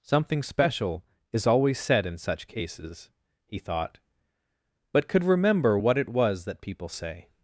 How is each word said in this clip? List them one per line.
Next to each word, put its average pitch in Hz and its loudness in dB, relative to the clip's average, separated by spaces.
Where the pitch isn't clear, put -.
"Something 147 0
special 101 0
is 113 0
always 131 4
said 110 0
in 87 -6
such - -6
cases," - -12
he 101 -10
thought, 82 -6
but - 2
could 185 0
remember 180 4
what 120 2
it 139 -2
was 107 0
that 98 -10
people 90 -10
say. 85 -12